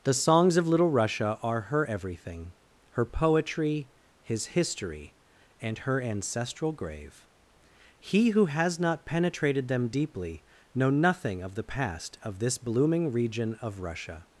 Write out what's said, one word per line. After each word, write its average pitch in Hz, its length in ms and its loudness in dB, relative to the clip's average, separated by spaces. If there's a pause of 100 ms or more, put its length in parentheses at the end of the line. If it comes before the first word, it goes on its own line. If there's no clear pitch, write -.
The 139 120 2
songs 165 420 6
of 170 100 2
Little 165 220 6
Russia 110 540 2
are 117 180 0
her 147 240 0
everything, 87 680 -8 (380)
her 120 140 0
poetry, 156 840 0 (360)
his 113 240 -4
history, 82 680 -4 (480)
and 110 180 -4
her 131 220 -2
ancestral 120 720 -4
grave. 76 560 -12 (720)
He 220 320 2
who 208 160 6
has 165 320 0
not 165 260 0
penetrated 156 600 0
them 123 220 0
deeply 98 540 -4 (300)
know 131 160 4
nothing 143 540 2
of 95 100 -10
the - 80 -6
past 104 640 -6
of 101 160 -8
this 120 180 -2
blooming 151 540 0
region 113 500 -2
of 104 180 -8
Russia." 85 460 -10 (160)